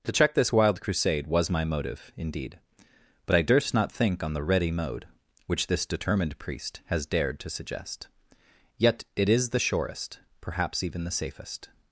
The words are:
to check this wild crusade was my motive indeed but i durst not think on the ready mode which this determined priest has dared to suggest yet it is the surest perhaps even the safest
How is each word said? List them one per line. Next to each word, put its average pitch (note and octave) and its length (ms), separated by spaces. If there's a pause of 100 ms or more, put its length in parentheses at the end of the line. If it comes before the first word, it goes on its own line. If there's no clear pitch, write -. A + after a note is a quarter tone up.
to A2+ 60
check D3+ 240
this - 180
wild G#2+ 280
crusade D#2 480
was E2 220
my D#2+ 140
motive D2+ 520
indeed D#2 420 (680)
but F2+ 100
i E2+ 80
durst A#2+ 320
not G#2+ 160
think G2 320
on D#2 120
the D2 100
ready F2 260
mode D#2 360 (400)
which - 200
this - 200
determined F2 520
priest - 480
has D#2+ 200
dared D2+ 340
to F2 100
suggest - 580 (680)
yet A2+ 280 (120)
it G2 120
is A#2+ 220
the B2 80
surest - 640 (200)
perhaps F2 440
even E2+ 200
the E2+ 60
safest - 600 (220)